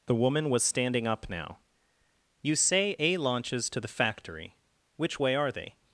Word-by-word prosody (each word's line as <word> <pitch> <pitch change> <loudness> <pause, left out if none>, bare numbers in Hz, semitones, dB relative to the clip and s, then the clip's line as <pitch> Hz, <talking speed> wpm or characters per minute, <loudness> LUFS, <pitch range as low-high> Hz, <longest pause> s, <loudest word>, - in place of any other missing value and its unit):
The 125 - +1
woman 135 +6 +1
was 120 -3 +3
standing 125 -2 +1
up 110 -1 -4
now. 85 -6 -9 0.8
"You 150 +3 0
say 195 +6 +4
a 165 +5 +3
launches 125 -4 -2
to - - -6
the - - -8
factory? - - -4 0.4
Which 165 0 -4
way 135 -2 +1
are 145 -1 0
they?" 115 - -11
130 Hz, 170 wpm, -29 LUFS, 120-150 Hz, 0.8 s, say